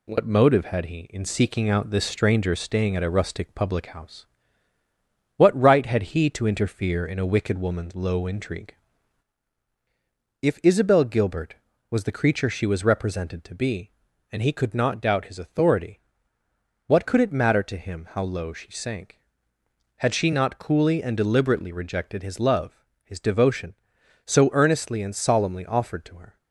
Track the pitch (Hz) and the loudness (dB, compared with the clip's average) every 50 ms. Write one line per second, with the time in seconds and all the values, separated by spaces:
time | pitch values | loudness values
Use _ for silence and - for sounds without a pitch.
0 | _ - 110 110 - 117 104 104 120 147 131 95 82 - - 90 85 80 85 82 | _ -6 -6 -6 -4 0 4 4 6 6 4 2 0 -2 -6 -6 -6 -6 -12 -14
1 | 82 - - 95 92 - - - - - - 117 110 107 104 104 - 113 101 101 | -14 -12 -10 -10 -8 -6 0 0 0 0 2 -2 0 0 0 0 0 0 -2 -2
2 | - - - - - 107 113 113 95 92 85 - - - - 110 110 104 95 90 | -2 -4 -2 0 2 2 4 2 2 0 -2 -2 -4 -4 -2 -2 0 0 -2 -2
3 | 87 85 85 95 87 - - - 98 _ _ - 104 95 92 - - - - 80 | -2 0 0 0 0 -2 -6 -8 -10 _ _ -4 -4 -2 -2 -6 -6 -8 -18 -18
4 | 80 _ - - _ _ _ _ _ _ _ _ _ _ _ _ _ _ _ _ | -18 _ -20 -20 _ _ _ _ _ _ _ _ _ _ _ _ _ _ _ _
5 | _ _ _ _ _ _ _ - 160 202 - 135 123 135 139 143 123 110 120 117 | _ _ _ _ _ _ _ 6 6 6 6 6 6 6 6 6 4 0 -2 -2
6 | 98 - - 160 156 147 - - 117 110 101 - 104 92 - - 98 92 87 87 | -2 0 -2 0 0 0 0 0 -2 -2 0 0 -2 -2 -2 -4 -2 -2 -2 -2
7 | 87 - 95 95 95 92 98 107 - - 101 92 92 90 87 87 85 85 - 90 | -4 -4 -4 -4 -2 2 0 0 0 0 -4 -4 -2 -4 -4 -4 -8 -8 -8 -6
8 | 92 92 90 90 90 90 92 104 - - 85 87 - - _ _ _ _ _ _ | -4 -2 -2 -2 -2 -4 -6 -8 -8 -10 -12 -12 -12 -16 _ _ _ _ _ _
9 | _ _ _ _ _ _ _ _ _ _ _ _ _ _ _ _ _ _ _ _ | _ _ _ _ _ _ _ _ _ _ _ _ _ _ _ _ _ _ _ _
10 | _ _ _ _ _ _ _ _ - 143 - - - 175 185 202 220 190 202 175 | _ _ _ _ _ _ _ _ -2 -2 -2 4 4 4 4 4 4 4 6 4
11 | 143 117 110 113 104 95 - 85 78 - - _ _ _ _ _ _ _ 117 110 | 4 4 2 2 2 2 -2 -6 -10 -10 -14 _ _ _ _ _ _ _ -4 -2
12 | - - - - - 143 - - - 120 - - 117 101 101 90 92 113 107 - | -2 -4 -4 2 0 2 2 2 -2 -4 -2 -2 0 0 0 2 2 2 2 2
13 | - 107 92 101 87 80 - 82 _ - 92 87 127 135 113 90 95 _ _ _ | 0 -6 -4 -4 -8 -8 -10 -14 _ -16 -8 -4 -4 -4 -4 -6 -8 _ _ _
14 | _ _ _ _ _ _ - 107 113 143 147 - 131 113 - 120 117 135 - 110 | _ _ _ _ _ _ -8 -2 -2 -2 -2 -2 -4 -4 -2 -2 -2 -2 -2 -2
15 | - 110 104 95 - - 87 92 90 _ _ - 160 175 127 92 - - - _ | 0 0 0 0 -2 -8 -14 -14 -14 _ _ 0 2 2 2 2 -2 -8 -16 _
16 | _ _ _ _ _ _ _ _ _ _ _ _ _ _ _ _ _ - 139 175 | _ _ _ _ _ _ _ _ _ _ _ _ _ _ _ _ _ 2 2 2
17 | - - - 247 247 202 139 135 123 113 110 104 98 - 98 85 - 90 87 82 | 4 2 2 2 2 2 0 2 2 4 4 2 0 -2 -10 -10 -10 -10 -12 -12
18 | 82 - - 98 95 92 92 87 82 82 76 - - _ - - - 123 113 90 | -12 -10 -6 -6 -4 -4 -4 -6 -6 -8 -10 -14 -18 _ -14 -10 -8 -8 -8 -8
19 | 87 _ _ _ _ _ _ _ _ _ _ _ _ _ _ _ _ _ _ _ | -12 _ _ _ _ _ _ _ _ _ _ _ _ _ _ _ _ _ _ _
20 | - 123 - - - 165 151 135 135 131 - _ - - 151 151 151 160 160 160 | -2 -2 0 0 0 0 0 0 -2 -2 -4 _ -2 0 2 2 4 2 2 0
21 | - 123 113 104 104 104 110 131 135 131 120 - - 90 85 87 87 87 - 90 | -2 -4 -2 0 0 2 2 2 2 2 0 0 -2 -8 -8 -10 -10 -6 -6 -6
22 | - _ - 98 85 98 92 - 113 131 127 90 80 85 _ _ _ _ _ _ | -6 _ -10 -10 -8 -10 -6 -2 0 0 0 0 -2 -8 _ _ _ _ _ _
23 | _ _ 101 - - 113 95 107 120 135 127 - - 87 - _ _ _ _ _ | _ _ -18 -4 -4 -2 2 4 2 2 2 -2 -12 -16 -18 _ _ _ _ _
24 | _ _ _ _ _ - - 143 139 135 - 139 147 156 160 147 - - 120 107 | _ _ _ _ _ 0 4 4 4 4 4 2 2 2 2 -2 -4 -8 -6 -6
25 | 101 98 98 - - - 117 110 104 95 90 92 90 - 113 120 120 - - 87 | -6 -6 -6 -4 0 2 2 2 2 -2 -4 -8 -8 -2 -2 -2 -2 -4 -10 -12
26 | _ - 92 85 87 101 _ _ _ _ | _ -16 -20 -20 -20 -20 _ _ _ _